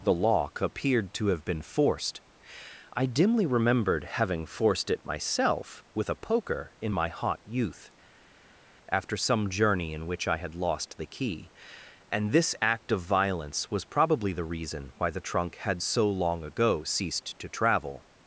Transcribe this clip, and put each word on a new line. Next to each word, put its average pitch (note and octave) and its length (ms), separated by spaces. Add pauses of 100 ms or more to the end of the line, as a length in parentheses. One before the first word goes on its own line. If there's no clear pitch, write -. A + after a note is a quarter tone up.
The G2+ 100
lock F2 480
appeared G#2+ 540
to G#2+ 120
have F2 180
been E2 160
forced. - 600 (720)
I C3 120
dimly F#3 400
remembered A#2 720
having F2+ 320
forced - 420
it - 160
myself, - 880
with G#3+ 160
a D#3 60
poker, D#2+ 640
in A2 100
my E2+ 200
hot F#2+ 340
youth, A2 460 (1000)
after F#2+ 280
some G#2+ 320
journey F#2 420
in D#2+ 160
which F2 180
I E2 120
had E2 180
lost E2+ 420
the D#2+ 80
key; F#2+ 460 (580)
and G#2+ 220
this D#3+ 300
act A2+ 320
of F#2 80
violence F#2 680
was G2+ 140
probably D3 480
the E2+ 140
reason D#2 520
why F2 120
the E2+ 100
trunk F2 380
had F#2 260
so A2 260
long E2+ 360
ago E2 400
ceased - 560
to - 80
travel. D2+ 580 (200)